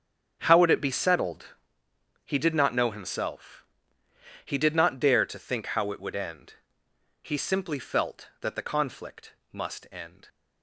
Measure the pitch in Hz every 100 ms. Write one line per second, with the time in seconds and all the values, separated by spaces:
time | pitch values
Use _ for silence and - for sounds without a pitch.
0 | _ _ _ _ - 170 170 151 143 -
1 | - 175 92 82 - - _ _ _ _
2 | _ _ - 143 156 156 139 123 120 104
3 | 92 - 92 73 - - _ _ _ _
4 | _ _ - - - 139 151 156 175 131
5 | 143 120 101 98 - 120 - - 104 101
6 | 95 98 90 78 - - _ _ _ _
7 | _ _ - 147 - 190 185 143 - 127
8 | 85 - - _ 110 - - 147 143 -
9 | - - - _ _ 101 87 - - 90
10 | 85 87 - _ _ _